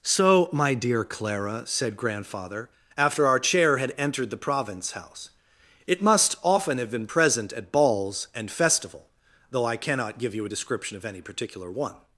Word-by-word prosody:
"So, 190 -3 +5
my 145 -2 +2
dear 120 -2 -1
Clara," 105 +1 -6
said 110 - -2
Grandfather, 105 0 -7 0.3
"after 145 0 +3
our 130 -1 +5
chair 135 +2 +4
had 130 - -3
entered 135 -3 -2
the - - -7
Province 115 -10 -4
House, - - -14 0.6
it 180 +2 0
must 215 0 +6
often 185 -7 +2
have 120 -3 -5
been 115 -3 -5
present 115 - +2
at 100 -6 -12
balls 100 -9 +2
and 110 -4 -8
festival, 160 +6 +1 0.4
though 125 -1 -1
I 115 -1 -1
cannot 120 -6 -3
give 120 -3 -5
you 110 -1 -5
a 105 - -8
description 105 - -5
of - - -15
any - - -10
particular 90 -1 -10
one. 90 - -6
125 Hz, 170 wpm, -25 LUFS, 105-145 Hz, 0.6 s, must